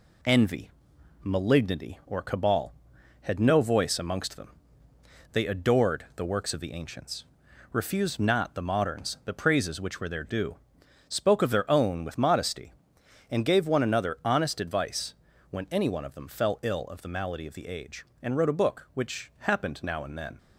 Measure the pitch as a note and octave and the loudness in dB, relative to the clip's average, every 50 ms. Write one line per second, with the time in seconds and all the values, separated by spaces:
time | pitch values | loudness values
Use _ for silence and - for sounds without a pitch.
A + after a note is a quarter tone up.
0 | _ _ _ _ _ B2 B2+ B2 A2+ F#2+ F2 B1 A1 - _ _ _ _ _ _ | _ _ _ _ _ 4 6 6 6 4 2 -8 -10 -14 _ _ _ _ _ _
1 | - - - _ - G2+ F#2+ F#2+ F#2+ G#2+ C3+ C#3+ A2+ F2+ F#2 D2+ - - G2 - | -20 -20 -20 _ -4 -2 0 0 4 6 6 6 6 2 -4 -4 -6 -12 -14 -16
2 | _ - G2+ F#2 - - - F#2+ G2 G#2 G2+ E2+ - - - - _ - - - | _ -8 -8 -8 -4 -4 -4 0 2 2 2 2 0 -6 -14 -20 _ -20 -20 -20
3 | - - _ _ - - G2 F2 A2 B2+ D#3+ D#3 A#2+ A2 A#2 G#2+ F2+ E2 - - | -20 -20 _ _ -6 -6 -2 2 4 6 6 4 4 4 2 2 2 2 -2 -4
4 | E2+ E2+ F#2 F#2+ - - - - - - - - _ _ _ _ - - _ _ | -2 -4 -4 -4 -4 -8 -10 -12 -18 -18 -20 -20 _ _ _ _ -20 -20 _ _
5 | _ - - - - - - A2+ A2 - G2+ F2+ F2 B2 A#2+ B2+ A#2 F#2+ D#2+ C#2+ | _ -20 -20 -20 -20 -4 -2 -2 0 0 -4 0 2 4 6 6 6 4 2 -2
6 | - - - - F2+ F2 G2 G2+ - - - D#2+ F2 D#2+ - F2 E2+ - - - | -6 -14 -8 -6 -4 -2 -2 -2 -2 -4 -6 -6 -8 -8 -8 -8 -10 -10 -12 -14
7 | - - - - - _ _ _ _ _ - - - _ - A2+ - - - G3 | -12 -12 -14 -14 -14 _ _ _ _ _ -20 -20 -18 _ -2 -2 -2 0 0 0
8 | G3+ F3 - - G#2 G#2+ A#2+ A#2 G2 - _ F#2+ F2 F2 F#2 G#2 G#2 F2+ D#2 - | 0 -2 0 0 2 2 2 2 0 -4 _ -6 -4 -2 0 0 0 0 -2 -6
9 | - - - - _ - G2+ - - D#3+ D#3 C#3+ F#2+ E2+ D#2 D#2+ F#2+ F#2 - - | -8 -10 -10 -8 _ -10 -10 0 2 4 4 4 2 0 -6 -6 -6 -8 -6 -6
10 | F#2+ E2+ E2+ D#2+ D2+ - A#2 A2+ G2 D2 - - _ _ _ _ _ _ _ _ | -6 -6 -6 -6 -6 -4 -2 -2 -2 -2 -6 -12 _ _ _ _ _ _ _ _
11 | _ _ - - _ F#3+ G#3 G3+ F3+ C3 A#2+ G#2 - - D3 D3+ B2 G2 F2 E2+ | _ _ -8 2 _ 4 6 6 4 2 2 2 4 4 4 4 4 2 0 -2
12 | D#2+ D#2 - - B2+ D3+ F3 B2 - - - - - - - _ _ _ _ _ | -6 -6 -2 0 2 4 4 2 2 -2 -6 -6 -12 -18 -20 _ _ _ _ _
13 | _ _ - - _ _ B2 A#2 A2 D3+ F3+ G3 E3+ D#3 D#3+ D3 B2+ A2 A2 A#2 | _ _ -20 -20 _ _ -2 0 2 4 4 4 4 4 2 4 4 4 2 2
14 | F#2+ F2 E2 - - A2+ B2 D3 D#3+ D3+ - - G2+ E2 F#2+ G2 F2+ - - - | 2 0 -6 -2 0 0 2 2 2 -2 -2 -4 -6 -2 -2 -2 -2 -2 -4 -8
15 | - - - _ _ _ _ _ _ _ - F#2+ F#2+ - E3 G3+ G3+ B2+ F2+ D#2+ | -8 -8 -12 _ _ _ _ _ _ _ -8 -8 -6 -2 -2 0 0 0 -2 -4
16 | C#2+ C#2+ - E2 C#2 B1+ - - A#2+ G#2+ G2+ - - A#2 G2 E2 B1+ - E2+ F2 | -6 -8 -12 -12 -16 -14 -4 -2 0 0 0 -2 -2 -4 -2 -2 -4 -8 -12 -12
17 | - F2+ F2 F#2 G2 F#2 F2 D#2+ D#2+ D2+ D2 - D2 E2+ F2+ E2 C2 - - - | -10 -8 -6 -6 -4 -4 -6 -8 -8 -10 -12 -12 -10 -8 -10 -10 -10 -12 -16 -16
18 | - _ _ _ - A#2+ B2+ D3 E3 D#3 D3 E3+ G3 C3+ - - - _ _ C3 | -16 _ _ _ -6 -4 0 0 0 0 2 2 0 0 0 -4 -20 _ _ -6
19 | B2+ - - - - - _ _ - - G#3 - - F2 - - - F2 E2 D#2 | -6 -4 -6 -12 -12 -16 _ _ -2 -2 -2 0 -2 -6 -6 -6 -6 -6 -4 -4
20 | C#2+ C#2+ D2 D#2+ D#2 A#1 G1+ - _ _ _ | -6 -8 -10 -10 -10 -10 -12 -16 _ _ _